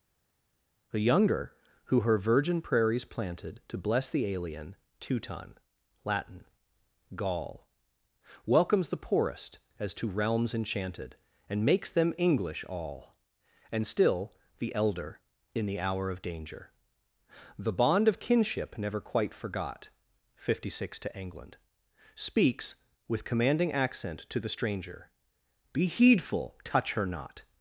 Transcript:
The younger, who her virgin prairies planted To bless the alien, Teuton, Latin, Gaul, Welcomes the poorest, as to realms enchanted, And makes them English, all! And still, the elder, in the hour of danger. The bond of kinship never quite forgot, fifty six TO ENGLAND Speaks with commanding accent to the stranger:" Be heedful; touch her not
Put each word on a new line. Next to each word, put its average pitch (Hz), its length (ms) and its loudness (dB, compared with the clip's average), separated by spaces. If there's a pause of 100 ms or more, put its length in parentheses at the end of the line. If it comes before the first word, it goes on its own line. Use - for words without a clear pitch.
(880)
The 110 100 -2
younger, 120 520 4 (340)
who 127 140 4
her 110 160 4
virgin 143 460 2
prairies 117 420 2
planted 92 640 -8
To - 100 -8
bless 107 320 0
the 135 160 0
alien, 87 520 -6 (240)
Teuton, - 560 -6 (480)
Latin, 101 400 -4 (680)
Gaul, 90 520 -4 (800)
Welcomes 175 420 4
the 160 100 -4
poorest, - 640 -2 (220)
as 104 140 -4
to 113 140 -4
realms 113 460 0
enchanted, 92 600 -6 (320)
And 104 160 0
makes 175 260 2
them 170 260 2
English, 120 480 0
all! 82 520 -8 (520)
And 110 160 -2
still, 110 480 2 (260)
the - 160 -4
elder, 90 440 0 (360)
in 110 120 0
the 98 140 -2
hour 95 280 -2
of 92 120 -6
danger. 80 500 -8 (880)
The 104 140 -2
bond 156 340 6
of 208 140 2
kinship - 580 2
never 104 220 -2
quite - 340 -2
forgot, 92 540 -6 (480)
fifty - 400 -2
six - 240 -8
TO - 160 -6
ENGLAND 76 400 -12 (580)
Speaks - 640 0 (320)
with 113 160 -2
commanding 143 480 2
accent 127 560 -4
to 123 100 -2
the 107 100 -4
stranger:" - 640 -6 (640)
Be 175 140 2
heedful; 175 760 4
touch - 300 0
her 104 120 0
not 85 380 -6 (180)